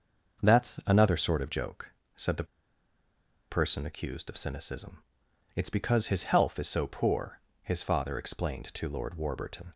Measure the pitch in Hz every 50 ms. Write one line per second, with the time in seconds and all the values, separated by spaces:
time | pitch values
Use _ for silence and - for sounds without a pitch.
0 | _ _ _ _ _ _ _ _ - 104 110 123 - - - - - - 98 104
1 | 107 98 87 - - - 82 73 69 71 - 69 62 50 - _ - - _ _
2 | _ _ _ - - - 82 78 82 _ _ _ _ _ _ _ _ _ _ _
3 | _ _ _ _ _ _ _ _ _ _ - - 78 - - - 71 76 - -
4 | - 69 64 - - - - - - 71 67 69 - - 65 - - - - -
5 | _ _ _ _ _ _ _ _ _ _ _ 98 92 - - 101 - - 120 117
6 | 110 - 98 87 - - - 175 92 - - - 76 - - 82 73 69 - -
7 | - 107 82 - 50 - - - _ _ _ _ _ - 90 - - - 90 73
8 | 67 69 69 58 - - - - 87 80 67 - - - - - - 73 71 69
9 | 58 57 85 80 78 73 67 62 50 50 - - - 85 -